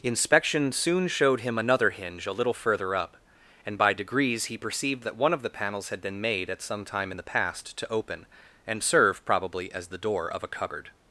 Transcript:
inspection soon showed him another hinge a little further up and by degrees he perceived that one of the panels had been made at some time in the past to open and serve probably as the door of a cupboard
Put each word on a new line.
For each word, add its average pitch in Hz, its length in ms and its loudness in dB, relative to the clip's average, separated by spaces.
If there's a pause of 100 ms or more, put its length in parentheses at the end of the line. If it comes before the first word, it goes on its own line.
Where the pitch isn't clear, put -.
inspection 139 680 4
soon 180 360 2
showed 135 340 4
him 117 180 -2
another 120 320 4
hinge 87 340 -10
a 101 60 -2
little 117 240 0
further 95 400 2
up 87 220 -2 (480)
and 104 120 -6
by 101 160 6
degrees 113 520 0
he 113 120 -8
perceived 127 460 -4
that 117 160 -6
one 147 160 4
of 151 80 -4
the 113 80 -4
panels 101 400 -4
had 98 100 -6
been 98 220 -6
made 98 280 -2
at 92 120 -6
some 104 240 -6
time 98 260 -4
in 92 80 -8
the 92 60 -12
past - 560 -4
to - 120 -8
open 92 360 -4 (400)
and 110 160 -4
serve 110 420 4
probably 92 480 0
as 90 140 -8
the 92 100 -12
door 90 340 -2
of 90 120 -6
a 90 40 -8
cupboard - 440 -8 (200)